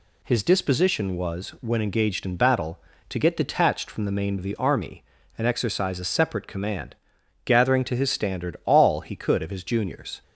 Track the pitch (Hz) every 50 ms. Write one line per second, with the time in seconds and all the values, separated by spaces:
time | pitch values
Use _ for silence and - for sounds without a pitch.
0 | _ _ _ _ _ - 131 110 - - 185 185 - - 131 123 180 190 - -
1 | 104 95 92 85 90 85 85 87 - - - - - 113 117 113 107 104 95 110
2 | 110 107 92 - - 95 90 90 123 131 127 104 80 80 87 - _ - - _
3 | _ - - 117 139 170 165 - 156 - - - 175 147 - - - - - -
4 | 104 101 98 101 101 101 101 95 90 98 - - 123 139 147 113 85 - - -
5 | _ _ _ _ _ _ _ - 113 120 117 - - 113 - - 98 95 92 90
6 | 92 - - - 160 - - 104 - - - 98 98 107 104 85 67 65 - _
7 | _ _ _ _ _ _ _ _ _ - 120 120 127 131 131 131 123 - 127 120
8 | 139 131 - - 110 98 95 90 87 87 82 - _ 98 139 156 143 101 78 76
9 | - - 104 - - - 131 92 - 85 98 92 - - 120 113 107 90 - -
10 | - - - - _ _ _